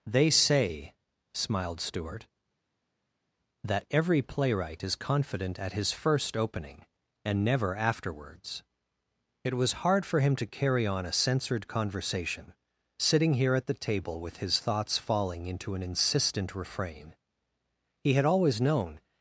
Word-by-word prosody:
"They 135 +8 +4
say," 135 - +5 0.4
smiled 85 -3 -3
Stuart, - - -6 1.3
"that - - -2
every 160 0 +3
playwright 100 - -2
is 95 -1 -1
confident 100 -10 -3
at 95 0 -6
his 105 -2 +1
first 150 -4 0
opening 110 -10 -5 0.4
and 100 -1 0
never 105 -6 +1
afterwards." 95 -9 -5 0.8
It 130 0 -2
was 125 -4 +1
hard 185 +1 +3
for 160 -4 +1
him 135 -1 +3
to 120 - -4
carry 125 -1 0
on 95 -2 -2
a 85 - -9
censored 125 -4 +1
conversation, 100 -6 -4 0.4
sitting 160 0 +4
here 130 0 +3
at 130 -1 -1
the 140 - -1
table 90 -6 -4
with 85 -1 -10
his 95 -4 +1
thoughts 105 0 0
falling 95 -6 -2
into 95 +2 -7
an 95 - -5
insistent 95 +2 +2
refrain. 85 -5 -8 0.9
He 140 - +4
had 140 +1 +4
always 155 - +3
known 125 - 0
110 Hz, 135 wpm, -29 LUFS, 95-135 Hz, 1.3 s, say